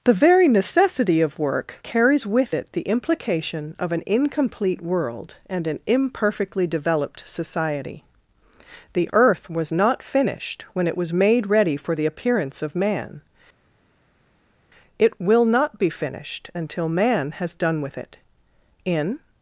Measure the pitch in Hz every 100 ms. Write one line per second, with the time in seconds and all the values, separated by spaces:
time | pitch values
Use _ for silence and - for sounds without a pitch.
0 | - 190 320 370 349 214 - 339 381 -
1 | 185 160 156 - 147 135 - - - 233
2 | 240 294 202 233 262 147 - 170 - 226
3 | - 330 - 165 - 160 151 - 175 170
4 | - 220 285 302 269 - 190 180 170 180
5 | 135 117 165 - - 185 160 151 - 254
6 | 269 - 208 - 196 190 175 156 156 160
7 | 143 - - - 160 175 160 147 143 -
8 | _ _ _ _ _ _ - - _ 180
9 | 170 214 247 175 - 165 160 165 214 269
10 | - 269 240 117 - - - 185 170 175
11 | 170 175 196 240 208 214 185 143 - 156
12 | 151 - 247 240 139 - 151 175 202 175
13 | - 147 _ _ _ _ _ _ _ _
14 | _ _ _ _ _ _ _ _ _ _
15 | 220 - 185 233 226 233 294 - 170 -
16 | 143 127 147 - - 175 156 - 165 165
17 | 233 214 139 - 175 - 165 160 139 -
18 | - - _ _ _ _ _ _ - 165
19 | 156 277 _ _